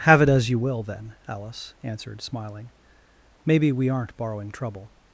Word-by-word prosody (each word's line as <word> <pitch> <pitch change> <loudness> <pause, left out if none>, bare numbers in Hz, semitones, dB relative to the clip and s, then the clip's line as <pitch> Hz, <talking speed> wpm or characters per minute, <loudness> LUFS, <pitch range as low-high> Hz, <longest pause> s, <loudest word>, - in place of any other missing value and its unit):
"Have 160 -1 +11
it 145 - +7
as 130 -4 +5
you 125 - +2
will 125 0 -1
then, 110 +1 -11
Alice," 110 +2 -11
answered, 110 -1 -9
smiling. 110 -2 -9 0.7
"Maybe 155 -1 +5
we 130 -1 +1
aren't 130 -4 -3
borrowing 105 -3 -7
trouble. 105 -3 -10
115 Hz, 165 wpm, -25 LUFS, 105-130 Hz, 0.7 s, Have